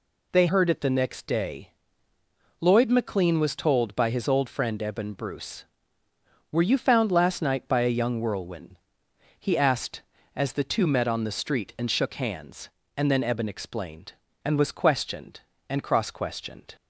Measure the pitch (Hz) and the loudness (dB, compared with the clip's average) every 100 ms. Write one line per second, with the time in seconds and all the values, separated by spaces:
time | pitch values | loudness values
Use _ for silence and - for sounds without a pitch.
0 | _ _ _ 180 175 190 175 160 139 131 | _ _ _ 4 4 4 2 2 0 0
1 | 127 - - 117 92 71 98 _ _ _ | 0 -4 -4 -2 -2 -6 -14 _ _ _
2 | _ _ _ _ _ _ 170 202 240 247 | _ _ _ _ _ _ 4 6 6 2
3 | - 202 175 165 151 - 160 131 117 - | 2 0 2 2 0 0 2 2 2 0
4 | 117 120 117 135 131 - 120 107 107 104 | 0 0 0 0 0 -2 -2 -2 -4 -4
5 | 104 101 107 78 - - - _ _ _ | -8 -6 -8 -8 -12 -18 -20 _ _ _
6 | _ _ _ _ _ 160 180 254 - 233 | _ _ _ _ _ -2 2 2 4 4
7 | 220 175 180 - 147 131 _ 127 123 120 | 4 4 2 0 -2 -2 _ 0 2 0
8 | 120 117 113 98 90 82 69 - _ _ | -2 -2 -2 -4 -6 -12 -14 -20 _ _
9 | _ _ _ _ - 139 139 127 - - | _ _ _ _ -2 2 2 2 -4 -14
10 | _ _ _ - 139 - 135 - 170 135 | _ _ _ -4 -2 -2 -2 0 2 2
11 | 120 113 110 - - 135 98 - 120 - | 2 0 -2 -4 -2 -2 -4 -6 -4 -2
12 | 139 - 123 85 73 - - _ _ - | -2 -2 -4 -6 -12 -18 -20 _ _ -2
13 | 147 135 120 113 107 - - 113 90 80 | 2 2 0 -2 -4 -8 -8 -8 -8 -12
14 | 92 _ _ _ 143 147 147 - 170 135 | -18 _ _ _ -2 0 0 2 2 2
15 | - 80 65 - _ _ _ 139 - 127 | -6 -10 -12 -20 _ _ _ -8 0 0
16 | 107 - 85 - - - - - | 0 -6 -8 -8 -14 -16 -20 -20